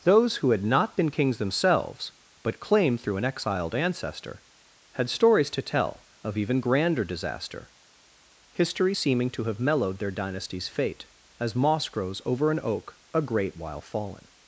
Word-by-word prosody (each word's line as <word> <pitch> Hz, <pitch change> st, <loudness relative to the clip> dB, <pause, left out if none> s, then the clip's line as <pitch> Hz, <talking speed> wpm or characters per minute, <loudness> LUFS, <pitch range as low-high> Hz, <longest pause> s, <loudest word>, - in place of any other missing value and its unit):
Those 220 Hz, +6 st, +6 dB
who 135 Hz, -, +2 dB
had 105 Hz, -4 st, +2 dB
not 135 Hz, -, +3 dB
been 165 Hz, -5 st, +2 dB
kings 135 Hz, -5 st, +1 dB
themselves, 100 Hz, -3 st, +1 dB, 0.3 s
but -, -, -3 dB
claimed 170 Hz, -, +3 dB
through 105 Hz, -5 st, -3 dB
an 100 Hz, -, -1 dB
exiled 100 Hz, -10 st, -2 dB
ancestor, 180 Hz, +2 st, -3 dB, 0.5 s
had 125 Hz, -1 st, -2 dB
stories 215 Hz, -, +5 dB
to -, -, -2 dB
tell -, -, -2 dB, 0.2 s
of 110 Hz, 0 st, -5 dB
even 115 Hz, +5 st, +1 dB
grander 130 Hz, 0 st, +2 dB
disaster, 90 Hz, -1 st, -7 dB, 0.8 s
history 185 Hz, +3 st, +1 dB
seeming 130 Hz, -9 st, +2 dB
to 115 Hz, -, -5 dB
have 110 Hz, -2 st, -3 dB
mellowed 125 Hz, -8 st, +1 dB
their 100 Hz, -1 st, -4 dB
dynasty's 95 Hz, -1 st, -5 dB
fate -, -, -4 dB, 0.3 s
as 120 Hz, -1 st, -2 dB
moss 150 Hz, +4 st, +3 dB
grows 95 Hz, 0 st, -5 dB
over 145 Hz, +5 st, +1 dB
an 155 Hz, +1 st, 0 dB
oak -, -, -4 dB, 0.2 s
a 160 Hz, -, +3 dB
great 110 Hz, -, -2 dB
while 80 Hz, -3 st, -9 dB
fallen. 105 Hz, +2 st, -8 dB
125 Hz, 160 wpm, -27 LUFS, 100-155 Hz, 0.8 s, Those